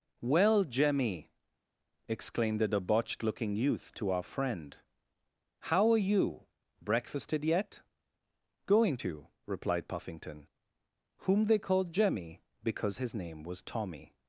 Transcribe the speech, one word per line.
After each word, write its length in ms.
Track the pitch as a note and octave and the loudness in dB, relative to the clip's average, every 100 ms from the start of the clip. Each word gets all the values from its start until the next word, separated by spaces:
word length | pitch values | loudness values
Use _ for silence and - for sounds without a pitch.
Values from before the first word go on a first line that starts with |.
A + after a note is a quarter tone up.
| _ _ | _ _
'Well, 420 | A#2+ D#3 G#3 G#3+ | 2 4 6 4
Jemmy!' 640 | E3 A#2+ D3 C#3+ A#2+ F2 - _ _ _ _ _ _ _ - | 2 2 2 2 0 -2 -10 _ _ _ _ _ _ _ -6
exclaimed 520 | A2+ - - A2 G#2+ | -4 -2 0 0 0
the 60 | G#2+ | 0
debauched 560 | G#2 F#2 A2 - - | 0 2 0 0 -4
looking 340 | A2 - G#2+ G2+ | -4 -2 -4 0
youth 360 | C3+ A2+ - | 0 -2 -6
to 160 | - G2+ | -4 -2
our 120 | F2+ | -2
friend, 540 | - - C3+ F#2+ D2 - _ _ _ _ _ _ _ _ | -2 -4 -4 -4 -8 -16 _ _ _ _ _ _ _ _
'how 300 | - E3+ A3+ | 0 2 4
are 60 | A3+ | 4
you? 500 | F#3+ G3+ A2+ D2+ - _ _ _ | 2 2 2 -2 -18 _ _ _
breakfasted 640 | - A#2 - C#3+ - D3+ | 0 0 0 -6 -2 -2
yet?' 360 | D3+ E3+ - - _ _ _ _ _ _ _ _ - | 0 0 -2 -14 _ _ _ _ _ _ _ _ 4
'Going 300 | G#3+ A3 B2 | 4 4 0
to,' 320 | G2+ D2+ C2+ _ - | -4 -6 -12 _ -6
replied 440 | F#2+ G2+ F2 E2+ | -4 2 0 0
Puffington, 600 | F2 - E2 - D2+ D2 _ _ _ _ _ _ _ | -6 -6 -10 -10 -12 -16 _ _ _ _ _ _ _
whom 260 | - G3+ | 0 2
they 140 | G#3+ G#3+ | 4 2
called 340 | - F#3+ F3+ | 2 0 0
Jemmy 500 | E3 G#3 A2+ E2 E2 _ _ | 0 2 0 -6 -14 _ _
because 340 | A2 - G#2+ G2 | -4 -2 -4 -2
his 160 | B2+ | -4
name 300 | A2 E2+ D#2 | -4 -6 -8
was 180 | D#2 F2+ | -8 -10
Tommy. 520 | - A#2 G2+ D2+ D#2 _ | -6 -6 -6 -8 -14 _